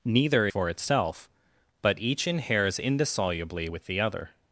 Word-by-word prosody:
Neither 125 -1 +4
for 90 -3 -1
itself, - - -1 0.5
but - - +3
each 135 +8 0
inheres 115 - +1
indissolubly 90 - -1
with 85 0 -9
the 95 +2 -2
other. 110 -1 -2
105 Hz, 135 wpm, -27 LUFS, 90-130 Hz, 0.5 s, Neither